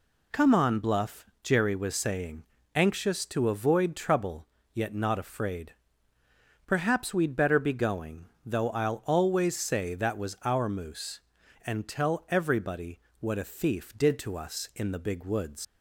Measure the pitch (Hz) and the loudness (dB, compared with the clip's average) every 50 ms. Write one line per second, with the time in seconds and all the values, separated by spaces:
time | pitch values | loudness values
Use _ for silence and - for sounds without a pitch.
0 | _ _ _ _ _ _ - - 294 277 240 185 143 127 113 107 101 113 107 101 | _ _ _ _ _ _ 0 4 6 6 8 6 6 4 2 2 2 2 2 2
1 | 104 107 - - - _ _ _ _ - 131 120 107 104 98 95 98 98 - - | 0 -2 -6 -18 -20 _ _ _ _ 4 4 4 6 4 0 0 -2 -4 -2 -2
2 | - 110 98 92 90 82 78 80 - _ _ _ _ _ _ 151 175 202 196 - | -2 -2 -2 -2 -4 -8 -10 -14 -16 _ _ _ _ _ _ 2 2 2 2 0
3 | - 202 180 - - _ - 147 123 113 104 101 107 143 160 180 185 175 156 - | -2 -2 -2 -2 -8 _ 0 0 2 2 0 2 2 2 4 4 2 0 -4 -6
4 | - - 160 131 107 92 80 78 - _ _ _ _ _ _ 113 110 101 104 104 | 0 0 0 0 0 -6 -8 -10 -14 _ _ _ _ _ _ -4 -4 -4 -2 -2
5 | 110 107 110 98 92 - - - 113 98 90 85 80 - - _ _ _ _ _ | 0 0 0 -2 -4 -10 -6 -4 -4 -4 -4 -6 -10 -14 -18 _ _ _ _ _
6 | _ _ _ _ _ _ _ _ _ _ _ _ _ - 190 180 165 214 254 247 | _ _ _ _ _ _ _ _ _ _ _ _ _ -2 -2 0 2 0 0 0
7 | - - - 185 165 151 131 139 147 143 151 147 135 147 131 120 120 110 101 90 | -2 -2 0 0 0 0 2 2 4 4 4 4 4 2 0 0 0 0 0 -2
8 | 80 78 80 85 85 - _ _ _ 117 113 113 113 117 110 113 110 110 113 120 | -6 -10 -12 -14 -16 -20 _ _ _ -2 0 0 0 0 0 0 0 0 -2 -2
9 | _ - 151 175 185 190 185 185 180 175 165 - - - - 107 92 87 90 90 | _ 2 4 4 4 4 2 2 0 0 -2 -4 -4 -2 0 0 0 -2 -2 -2
10 | 110 113 110 104 101 98 95 _ - 123 127 131 123 107 101 95 85 80 - - | -2 -2 -2 -2 -6 -8 -8 _ -2 0 0 2 0 0 -2 -4 -6 -8 -10 -12
11 | - - - - _ _ _ _ _ _ - _ - - 113 107 104 - - - | -12 -12 -12 -14 _ _ _ _ _ _ -20 _ -8 -4 -4 -4 -4 -6 -4 -2
12 | 147 151 165 170 _ - 175 185 170 156 135 113 92 95 90 85 85 85 87 _ | 0 0 0 -2 _ -2 -2 0 2 2 0 0 0 -4 -8 -8 -8 -10 -12 _
13 | _ _ _ _ - 110 107 101 90 - - - - 160 107 85 - - - 110 | _ _ _ _ -4 -2 -2 -2 -4 -8 -8 -2 0 0 0 -2 -6 -14 -4 2
14 | 143 147 139 131 - 110 90 85 78 - - - - - _ - 107 101 92 87 | 2 2 2 2 -6 -8 -8 -8 -8 -10 -10 -10 -12 -12 _ -6 -4 -4 -4 -4
15 | 82 104 98 85 87 95 107 110 87 76 73 - - _ _ _ | -4 -4 -4 -4 -4 -2 -2 -2 -2 -4 -10 -14 -16 _ _ _